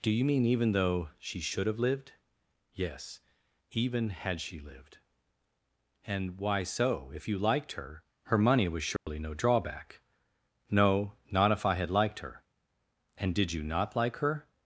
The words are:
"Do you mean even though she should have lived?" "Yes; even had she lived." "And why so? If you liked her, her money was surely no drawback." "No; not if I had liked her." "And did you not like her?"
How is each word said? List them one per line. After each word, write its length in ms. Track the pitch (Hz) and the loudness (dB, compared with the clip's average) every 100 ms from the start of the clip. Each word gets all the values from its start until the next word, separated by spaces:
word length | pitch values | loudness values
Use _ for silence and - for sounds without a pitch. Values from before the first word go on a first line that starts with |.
"Do 80 | 113 | 0
you 160 | 110 | 2
mean 200 | 139 143 | 2 2
even 260 | 117 123 117 | 2 4 4
though 380 | 98 92 90 80 _ | 4 2 2 -4 _
she 200 | - 95 | -10 -8
should 280 | - - 98 | -4 -2 -2
have 100 | 110 | 0
lived?" 360 | 123 135 - _ _ _ _ _ _ | -2 -2 -8 _ _ _ _ _ _
"Yes; 460 | - 87 69 - - _ _ _ _ _ | -6 -6 -6 -16 -18 _ _ _ _ _
even 400 | 117 123 120 113 | -4 -2 -2 -4
had 320 | 92 98 87 | -4 -6 -6
she 180 | - 82 | -8 -12
lived." 380 | 71 67 - - _ _ _ _ _ _ _ _ _ _ - | -14 -16 -20 -20 _ _ _ _ _ _ _ _ _ _ -6
"And 320 | 98 92 92 | -4 -4 -4
why 240 | 101 101 | 0 0
so? 480 | 92 - 127 87 67 | -2 -2 -2 -2 -6
If 140 | 80 - | -10 -4
you 100 | 98 | 0
liked 360 | 104 139 - | 2 0 -2
her, 280 | - 69 80 _ _ | -12 -12 -16 _ _
her 140 | - 107 | 0 4
money 300 | 110 131 90 | 6 6 2
was 140 | 80 | 0
surely 380 | 76 - - 76 | -4 -4 -6 -8
no 160 | 78 | -6
drawback." 680 | 78 120 120 82 - - - _ _ _ _ _ _ _ | 0 2 2 0 -12 -16 -20 _ _ _ _ _ _ _
"No; 420 | 101 101 98 101 - _ | 4 6 4 0 -10 _
not 220 | 95 104 | 4 4
if 160 | 104 101 | 4 2
I 80 | |
had 160 | 90 85 | 0 2
liked 260 | 95 107 - | 2 2 -2
her." 260 | 69 - _ _ _ _ _ _ _ | -14 -14 _ _ _ _ _ _ _
"And 200 | - 92 | -4 -2
did 180 | 87 92 | 0 0
you 80 | 85 | -2
not 340 | 76 82 104 | -2 -2 -2
like 200 | - 120 - | 0 -2 -2
her?" 220 | 147 151 - _ | -4 -4 -10 _